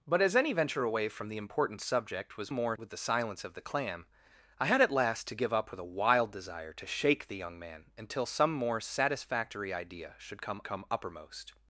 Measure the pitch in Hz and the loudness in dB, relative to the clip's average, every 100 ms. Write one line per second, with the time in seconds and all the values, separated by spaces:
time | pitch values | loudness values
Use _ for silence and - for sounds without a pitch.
0 | - 175 196 226 302 151 147 143 120 110 | 2 4 6 6 4 2 2 2 2 2
1 | 107 - 107 107 104 - 143 104 - 127 | 0 -2 -6 -6 -2 0 0 0 0 0
2 | 107 95 - - 101 131 117 110 110 - | 2 -6 -6 -8 -4 0 0 0 -6 -6
3 | - 120 113 95 92 90 - 143 120 87 | 0 2 2 -4 -10 -10 -4 -2 -2 -6
4 | - _ _ - _ _ 135 262 254 135 | -10 _ _ -20 _ _ 2 6 6 6
5 | 120 113 - 113 117 110 - 92 90 92 | 4 2 -6 -2 2 2 0 -8 -8 0
6 | 110 123 117 98 90 85 80 - 95 - | 4 6 4 -4 -8 -10 -10 -10 -8 2
7 | 143 139 - 98 87 85 85 78 - - | 4 2 0 -8 -8 -8 -12 -14 -16 -16
8 | 110 139 120 - 156 151 120 113 - - | -6 -4 -4 2 2 4 0 0 -2 0
9 | 139 139 - 120 113 104 95 90 87 87 | 0 0 -2 -4 -2 -4 -4 -4 -6 -10
10 | 76 - - 98 - 101 - 95 - 117 | -10 -12 -14 -10 -6 -8 -6 -8 -4 -4
11 | 92 82 71 - - - _ | -4 -10 -14 -16 -16 -20 _